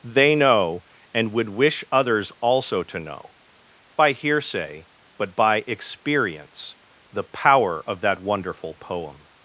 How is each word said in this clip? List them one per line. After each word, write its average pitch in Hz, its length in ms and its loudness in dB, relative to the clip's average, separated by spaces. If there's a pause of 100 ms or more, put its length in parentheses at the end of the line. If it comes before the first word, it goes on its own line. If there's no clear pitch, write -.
They 135 320 4
know, 107 480 2 (300)
and 113 180 0
would 110 180 -2
wish 127 420 0
others 120 400 0 (100)
also 120 420 0
to 90 160 -10
know, 76 360 -14 (600)
by 147 160 4
hearsay, 90 760 -4 (300)
but 95 200 -6
by 107 300 4
experience, 110 1080 -6 (360)
the 101 100 -6
power 113 600 2
of 95 160 -6
that 95 220 0
wonderful 92 520 -4
poem. 80 520 -10 (180)